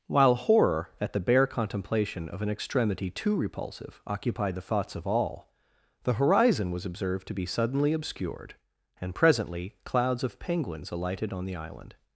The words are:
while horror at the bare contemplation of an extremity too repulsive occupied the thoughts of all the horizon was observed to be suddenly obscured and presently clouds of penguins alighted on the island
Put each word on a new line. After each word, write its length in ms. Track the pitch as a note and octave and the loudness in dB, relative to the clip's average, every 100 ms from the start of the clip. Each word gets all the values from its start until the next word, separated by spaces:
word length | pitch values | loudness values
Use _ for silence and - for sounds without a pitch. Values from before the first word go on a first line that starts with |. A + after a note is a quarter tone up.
| - | 2
while 260 | D3 C3+ | 4 6
horror 560 | B2 - A3 A#2 D#2+ E2+ - | 4 4 6 6 2 -4 -6
at 140 | G#2+ | -2
the 60 | G2+ | 0
bare 280 | F#2 B2+ C3 | 4 4 4
contemplation 800 | - G#2+ G#2 - A2+ G#2 - E2 | 0 -2 -2 -2 0 0 -4 -8
of 140 | F#2 | -4
an 80 | G#2 | -4
extremity 600 | G#2+ - C3 A2+ F#2+ F#2+ | -4 -2 0 2 0 -4
too 240 | - G#3 | -2 0
repulsive 640 | G#3 G#2+ - - - - - - | 0 -2 -4 -8 -8 -14 -14 -8
occupied 480 | G#2 A#2+ A2 G2+ | -4 -2 0 -2
the 60 | F2+ | -2
thoughts 340 | - G#2+ F#2+ | -2 -2 -2
of 100 | - | -6
all 480 | F#2+ A2+ G2+ - - _ _ _ _ _ | -2 0 -2 -6 -16 _ _ _ _ _
the 100 | - | -2
horizon 580 | A2 C#3 G3+ B3 C3+ F2+ | 2 4 6 4 4 0
was 140 | F2 | -2
observed 420 | F2+ F2 F#2+ F#2 - | -4 -4 -2 -2 -2
to 80 | |
be 100 | F#2+ | -4
suddenly 480 | F2+ - A#2 C3+ D3 | -2 0 0 2 0
obscured 640 | D#3 D3 - F2 - - - _ _ _ _ | 0 -4 -4 -6 -6 -12 -18 _ _ _ _
and 160 | F2+ | -8
presently 600 | - D#3+ B2+ F2+ F2 F#2 _ | 4 4 4 -2 -6 -8 _
clouds 400 | - B2 B2+ B2+ | -2 0 0 0
of 160 | B2 - | -4 -6
penguins 520 | - F3 A#2 D#2+ D2 | -4 -2 -2 -6 -6
alighted 400 | F2 F2+ F#2+ G#2+ | -4 -2 -2 -4
on 140 | F#2 | -4
the 100 | F#2 | -4
island 400 | F2+ D#2+ A#1 - - _ | -6 -8 -12 -14 -18 _